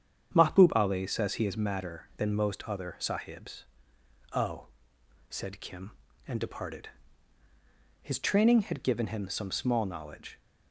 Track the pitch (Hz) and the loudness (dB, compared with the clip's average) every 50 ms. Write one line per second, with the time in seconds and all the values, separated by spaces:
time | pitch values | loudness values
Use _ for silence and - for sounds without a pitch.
0 | _ _ _ _ _ _ - 170 160 147 - - 185 165 - 113 104 95 95 92 | _ _ _ _ _ _ 6 6 6 8 10 8 8 8 8 2 2 2 0 -2
1 | 95 - - - 107 95 - - 110 101 92 110 104 101 98 95 92 87 82 82 | -2 -4 -2 -2 -2 -2 0 0 0 0 0 0 -2 0 -2 -2 -4 -6 -10 -10
2 | - - - - 110 104 104 104 107 104 98 - - - 104 95 90 90 - - | -14 -18 -6 -2 -2 0 2 2 0 0 0 -4 -6 -6 -6 -4 -6 -8 -8 -8
3 | - - 95 87 - - 80 80 107 - - - - - _ - - _ _ _ | -4 -4 -4 -4 -6 -10 -14 -14 -14 -16 -16 -18 -20 -20 _ -20 -20 _ _ _
4 | _ _ - _ - - - 127 117 95 82 - - - - _ - _ _ _ | _ _ -20 _ -20 -6 -2 -2 -2 -2 -4 -8 -12 -20 -20 _ -20 _ _ _
5 | _ _ - - - _ - - - 95 98 - - - 95 90 95 104 - - | _ _ -20 -20 -20 _ -10 -8 -8 -8 -8 -10 -12 -12 -10 -10 -12 -12 -14 -18
6 | - _ _ _ - - 131 110 113 - - - 98 82 80 80 - - - - | -20 _ _ _ -10 -6 -4 -4 -4 -4 -6 -8 -8 -8 -8 -10 -12 -16 -20 -20
7 | - - - _ _ _ _ _ - _ - - _ - _ _ - _ _ _ | -20 -20 -20 _ _ _ _ _ -20 _ -20 -20 _ -20 _ _ -20 _ _ _
8 | - - 135 - - - - 202 214 233 240 233 190 - 151 131 - 131 117 113 | -8 -8 -8 -4 -2 2 4 4 6 6 6 4 2 0 -6 -2 0 0 0 0
9 | 117 95 107 107 98 92 - - 107 95 - - - 127 120 117 107 95 90 80 | -2 -4 -2 -6 -6 -6 -6 -6 -6 -6 -6 -2 0 0 0 2 0 -2 -4 -6
10 | 78 76 78 - - - - _ _ _ _ _ _ _ | -10 -10 -12 -14 -16 -18 -20 _ _ _ _ _ _ _